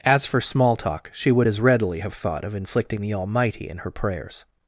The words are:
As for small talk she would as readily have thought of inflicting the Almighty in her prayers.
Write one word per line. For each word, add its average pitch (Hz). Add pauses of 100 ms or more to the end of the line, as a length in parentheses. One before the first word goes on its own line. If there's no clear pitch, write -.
As 139
for 127
small 127
talk -
she -
would 120
as 104
readily 110
have 101
thought 85
of 104
inflicting 104
the 104
Almighty 104
in 85
her -
prayers. - (220)